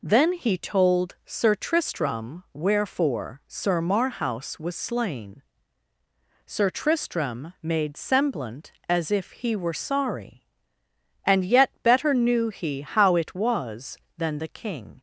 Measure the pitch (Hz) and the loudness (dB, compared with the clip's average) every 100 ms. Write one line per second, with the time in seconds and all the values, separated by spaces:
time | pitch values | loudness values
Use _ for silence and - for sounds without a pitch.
0 | 156 226 330 359 240 185 - 196 185 180 | 4 4 4 0 -2 -2 0 4 4 4
1 | 180 - - - 226 208 - 339 - - | 0 -8 -14 0 0 0 0 -2 -2 -4
2 | 143 117 113 170 _ 151 180 208 208 - | -4 -4 -8 -12 _ -4 0 0 -2 0
3 | 156 113 82 131 _ - 208 170 170 208 | 0 0 -6 -12 _ -4 0 0 2 0
4 | 254 - 143 117 - - 160 - - 240 | 0 -2 -4 -2 -8 -8 -8 -6 -4 -2
5 | 220 127 101 - _ _ _ _ _ _ | -2 -4 -10 -16 _ _ _ _ _ _
6 | _ _ _ _ _ - 196 - 302 320 | _ _ _ _ _ 0 0 2 0 0
7 | - 175 135 117 156 - 160 160 151 147 | -2 -2 -2 -4 -10 -8 -2 0 -2 -6
8 | - 262 285 190 120 127 - _ - 175 | 0 2 2 -2 -6 -8 -14 _ -2 -2
9 | 160 202 - - 240 214 170 160 - 277 | 2 -2 -2 -6 -4 -2 -2 -4 -2 -2
10 | 269 135 98 110 _ _ _ _ _ _ | -2 -4 -8 -18 _ _ _ _ _ _
11 | _ _ - 196 180 247 269 _ 226 247 | _ _ 2 2 4 4 4 _ 4 4
12 | 302 262 240 240 226 - 156 139 147 214 | 4 2 4 2 0 -2 -4 -4 -2 4
13 | 196 175 156 180 226 208 123 110 - - | 6 4 0 -2 0 0 -2 -8 -10 -16
14 | _ - 165 151 160 - 220 151 95 73 | _ -4 -2 -2 -6 -8 -8 -8 -10 -18